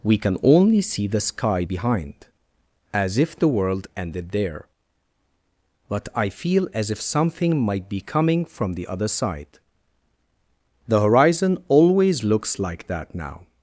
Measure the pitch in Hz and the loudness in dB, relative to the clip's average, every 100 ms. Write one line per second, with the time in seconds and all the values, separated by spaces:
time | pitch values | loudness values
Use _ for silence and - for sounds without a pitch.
0 | 104 107 104 95 127 160 196 220 - - | 2 2 2 2 4 6 6 2 0 -4
1 | 101 104 - - 117 92 90 87 117 110 | -2 -2 -4 -4 -2 -2 -2 -2 -2 -2
2 | 71 - - _ _ _ _ _ _ 101 | -4 -16 -20 _ _ _ _ _ _ -2
3 | 95 104 160 - 160 117 95 95 - - | 0 0 -2 0 0 2 0 -2 -6 -10
4 | 87 87 87 101 95 76 - _ _ _ | -8 -8 -4 -4 -4 -6 -16 _ _ _
5 | _ _ _ _ _ _ _ _ _ 104 | _ _ _ _ _ _ _ _ _ -8
6 | - 123 107 - 170 185 185 110 104 104 | -6 -4 -4 -4 -2 0 0 -4 -4 -6
7 | - 147 165 - 170 160 107 98 95 98 | -4 0 -2 0 -2 0 0 -2 -4 -8
8 | - 151 160 165 170 - 101 90 90 92 | -4 0 2 0 -2 -4 -4 -4 -6 -4
9 | 107 - 107 76 73 _ _ _ _ _ | -4 -2 -4 -6 -14 _ _ _ _ _
10 | _ _ _ _ _ _ _ _ - 110 | _ _ _ _ _ _ _ _ 0 2
11 | 104 120 151 170 190 185 _ 139 175 190 | 6 6 4 2 0 -2 _ 6 6 4
12 | 190 151 107 110 - - 92 85 - 87 | 2 0 0 0 0 -6 -6 -6 -8 -8
13 | 76 90 73 73 90 _ | -8 -10 -10 -12 -20 _